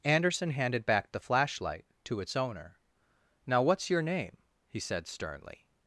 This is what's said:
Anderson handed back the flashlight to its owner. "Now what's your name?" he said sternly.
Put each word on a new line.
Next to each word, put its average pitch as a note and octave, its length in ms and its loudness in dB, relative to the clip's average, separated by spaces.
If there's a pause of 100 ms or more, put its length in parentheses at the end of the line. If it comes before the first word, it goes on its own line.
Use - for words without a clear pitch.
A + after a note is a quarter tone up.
Anderson E3+ 460 2
handed B2+ 340 0
back G#2+ 280 2
the A#2 80 -6
flashlight A#2+ 640 0 (200)
to A2 160 -4
its - 160 -8
owner. G2+ 420 -4 (720)
"Now B2+ 160 4
what's F3+ 260 2
your E3+ 140 2
name?" D#3+ 340 -4 (300)
he A2 120 -8
said F2 280 -4
sternly. - 580 -10 (200)